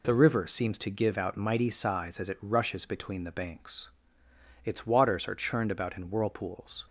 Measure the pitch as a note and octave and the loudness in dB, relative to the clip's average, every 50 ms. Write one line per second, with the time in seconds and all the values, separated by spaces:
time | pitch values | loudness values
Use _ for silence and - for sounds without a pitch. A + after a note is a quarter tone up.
0 | - B2 A#2+ A#2+ D3 D#3 B2 G#2+ E2+ - - - B2 A2 G2+ - - G#2+ G2 - | 2 4 6 8 8 8 8 4 0 0 -2 0 0 -2 0 -2 -4 -4 0 2
1 | A2+ A2 F#2+ G2+ F#2 F#2+ - G2+ G2+ G#2+ A2+ A#2 A#2+ A#2+ A2+ - - G#2+ F#2+ F2+ | 2 2 2 2 -2 -2 -2 -2 -2 0 2 2 2 0 0 0 -2 0 0 -2
2 | E2+ E2+ E2+ - F#2 F#2+ F#2+ - - G2+ A2 A#2 A2 - - F#2 - - G#2 - | -4 -6 -8 -8 -6 -6 -6 -8 -4 0 0 2 2 0 -4 -6 -6 -6 -6 -8
3 | - - G2 F#2 F2 E2+ - - F2+ F2 D#2 - - - - - - - - _ | -6 -8 -6 -6 -6 -6 -6 -6 -6 -6 -8 -14 -12 -10 -10 -10 -10 -12 -16 _
4 | _ _ _ _ _ - _ _ - - - - - A#2 A2 - - A2+ A#2 B2+ | _ _ _ _ _ -20 _ _ -20 -20 -20 -8 -6 -6 -6 -6 -2 4 6 6
5 | C3+ A#2+ F#2+ E2+ - - G2+ - - - - A#2 A2+ G#2+ G2 - F#2 F2+ - G2+ | 6 6 4 -2 -2 -8 -6 -6 -4 -2 -2 0 0 0 -2 -2 -4 -6 -6 -10
6 | F2+ F2 G2 A2 A2 G2 - - G2+ F2 F2+ - - - - - - - | -10 -4 -2 -2 -2 -2 -2 -6 -8 -8 -8 -12 -14 -12 -14 -14 -12 -12